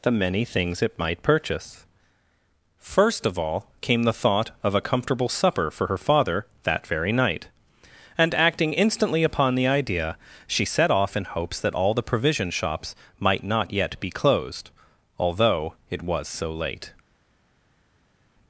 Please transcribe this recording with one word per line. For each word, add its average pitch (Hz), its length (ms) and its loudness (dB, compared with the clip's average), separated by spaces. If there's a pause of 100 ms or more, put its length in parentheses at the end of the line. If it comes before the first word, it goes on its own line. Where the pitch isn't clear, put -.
The 127 80 2
many 101 340 0
things 87 360 -2
it - 160 -2
might 82 240 -4
purchase! - 640 -2 (920)
First - 480 2
of 92 100 -2
all 82 300 -4 (140)
came 117 220 2
the 117 100 2
thought 107 360 2 (140)
of 101 100 2
a 101 80 2
comfortable 123 480 -2
supper 92 400 0
for - 180 -4
her 95 100 -2
father 117 500 2 (160)
that - 240 -2
very 85 240 -2
night; 117 380 -2 (680)
and 165 160 2
acting 160 400 2
instantly 185 480 2
upon 139 320 2
the 127 140 2
idea, 101 500 -2 (300)
she - 180 -2
set 165 240 2
off 98 260 2
in 98 100 -2
hopes - 340 -6
that 101 160 -2
all 95 180 2
the 120 80 0
provision 117 480 -2
shops - 460 -6 (240)
might 98 240 2
not 104 280 -2
yet 98 280 -2
be 95 100 -6
closed, 87 640 0 (480)
although 87 560 2 (160)
it 90 100 -6
was 85 260 -4
so - 240 -6
late. 80 420 -8 (1600)